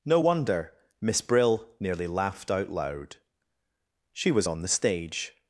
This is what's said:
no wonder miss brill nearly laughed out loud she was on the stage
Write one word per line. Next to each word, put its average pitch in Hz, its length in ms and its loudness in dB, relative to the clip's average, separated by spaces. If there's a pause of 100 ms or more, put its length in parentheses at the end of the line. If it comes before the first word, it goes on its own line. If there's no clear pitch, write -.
no 160 140 4
wonder 151 560 2 (280)
miss 107 200 0
brill 120 480 2 (100)
nearly 87 280 -4
laughed 92 440 -4
out 98 180 -2
loud 71 480 -8 (960)
she - 180 0
was 101 180 2
on 82 160 -4
the 90 60 -6
stage - 680 -4 (140)